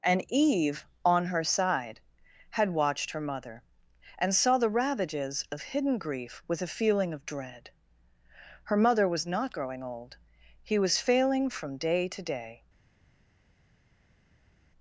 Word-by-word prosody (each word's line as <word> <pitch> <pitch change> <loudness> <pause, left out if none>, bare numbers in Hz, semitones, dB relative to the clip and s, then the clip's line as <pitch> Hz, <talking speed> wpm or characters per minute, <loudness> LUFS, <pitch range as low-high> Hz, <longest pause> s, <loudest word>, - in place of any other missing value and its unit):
And 180 +1 +3
Eve, 190 - +2 0.2
on 175 0 +5
her 170 -2 -1
side, 160 - +1 0.5
had 215 -4 +1
watched 145 -3 0
her 155 - -6
mother, 130 -5 -7 0.6
and 185 +2 0
saw 255 +6 +6
the 235 -3 +2
ravages 180 - -1
of 145 +1 -7
hidden 275 -2 -1
grief 135 - -7
with 170 0 -2
a 180 -3 -4
feeling 200 -5 +1
of 150 -2 -10
dread; 130 -4 -10 0.9
her 210 - 0
mother 215 -3 +5
was 170 -1 -2
not 185 +9 -3
growing 130 -5 -6
old, 120 - -11 0.4
he 210 - 0
was 190 -3 +4
failing 265 +1 +3
from 150 - -8
day 175 +4 +1
to 195 - -9
day. 115 -8 -8
175 Hz, 140 wpm, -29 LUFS, 140-210 Hz, 0.9 s, saw